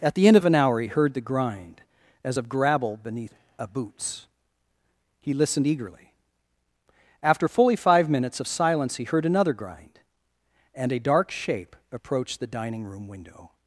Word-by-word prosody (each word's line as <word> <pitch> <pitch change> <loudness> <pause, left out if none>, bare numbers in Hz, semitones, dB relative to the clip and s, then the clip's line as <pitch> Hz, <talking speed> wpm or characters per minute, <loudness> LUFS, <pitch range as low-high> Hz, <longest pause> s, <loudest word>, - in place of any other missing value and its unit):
At 150 -2 0
the 190 +2 +6
end 220 - +10
of 205 -4 +7
an 170 -2 +5
hour 130 -6 +3
he 115 - -4
heard 150 +2 +1
the 130 - -5
grind 115 -9 -5 0.4
as 130 +1 -3
of 125 -3 -4
gravel 135 -3 0
beneath 110 0 -11 0.2
a - - -9
boots. 125 -6 -8 0.9
He 145 - -4
listened 145 0 +1
eagerly. 120 - -5 1.1
After 155 +1 +3
fully 240 +6 +4
five 175 -5 +4
minutes 125 -5 -1
of - - -7
silence 165 -7 0
he 120 - -7
heard 160 +4 -1
another 180 -1 +2
grind, 100 - -16 0.7
and 130 0 -4
a 125 - -2
dark - - +2
shape - - -6 0.2
approached 130 -2 -5
the 125 - -7
dining 115 -2 -8
room 100 0 -14
window. 95 -4 -19
130 Hz, 165 wpm, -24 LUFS, 115-155 Hz, 1.1 s, end